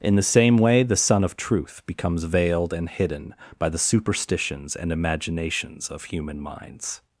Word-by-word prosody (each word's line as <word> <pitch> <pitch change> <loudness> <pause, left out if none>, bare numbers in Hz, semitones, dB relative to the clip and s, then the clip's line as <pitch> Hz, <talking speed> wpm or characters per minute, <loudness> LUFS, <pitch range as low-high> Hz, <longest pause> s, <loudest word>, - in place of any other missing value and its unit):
In 100 -1 +3
the 100 - +4
same 120 +3 +6
way 115 +2 +6
the 120 -6 +1
Sun 100 +1 +4
of 90 - -3
Truth - - -3
becomes 85 -1 -4
veiled 85 0 0
and 85 0 -5
hidden 75 -7 -5 0.2
by 85 - 0
the 80 - -6
superstitions 85 -7 0
and 85 -1 -5
imaginations 80 0 -3
of - - -11
human 75 -2 -8
minds. 75 0 -10
85 Hz, 165 wpm, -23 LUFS, 80-100 Hz, 0.2 s, same